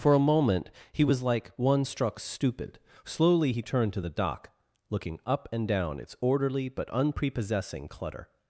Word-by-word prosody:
For 145 -1 +7
a - - +6
moment 140 - +3 0.2
he 150 - +3
was 140 -3 +3
like 120 -3 -1
one 135 +2 +3
struck 110 -5 -2
stupid. 125 +3 -3 0.2
Slowly 165 -4 +4
he 120 -2 -2
turned 115 -4 0
to 100 - -3
the 85 -2 -4
dock, 75 - -3 0.4
looking 80 - -5
up - - -1
and 115 -1 -1
down 90 - -1
its - - -15
orderly 135 +1 +1
but 130 - -6
unprepossessing 120 -7 -2
clutter. - - -10
125 Hz, 170 wpm, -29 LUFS, 105-140 Hz, 0.4 s, For